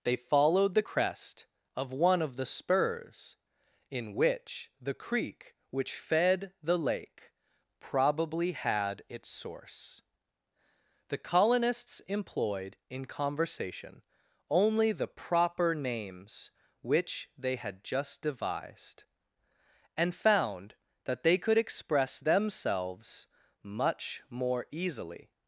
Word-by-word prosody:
They 125 - +2
followed 150 +10 +4
the 215 - +5
crest - - -2 0.3
of 130 0 -4
one 175 +5 +4
of 140 -6 -3
the 130 0 -3
spurs 465 - 0 0.5
in - - -6
which - - 0
the - - -4
creek - - -4
which 135 0 -2
fed 185 +4 +2
the 175 +3 +2
lake 150 -6 -4 0.5
probably 160 +5 +1
had 100 - -1
its - - -6
source. - - -3 1.1
The - - -2
colonists 240 +5 +3
employed 105 - -3
in 130 +1 -8
conversation 145 - -2 0.5
only 220 +3 +4
the - - -3
proper 170 0 +1
names 105 - -6 0.3
which - - 0
they 130 0 -2
had 100 -5 -8
just 140 +2 -2
devised, 150 -5 -5 0.9
and 170 +1 +2
found 110 - +2 0.3
that 125 - -4
they 165 +2 +7
could 220 +3 +3
express 145 - +3
themselves 100 - +1 0.4
much 100 +1 -1
more 125 0 -2
easily. 150 - -5
155 Hz, 105 wpm, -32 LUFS, 125-190 Hz, 1.1 s, they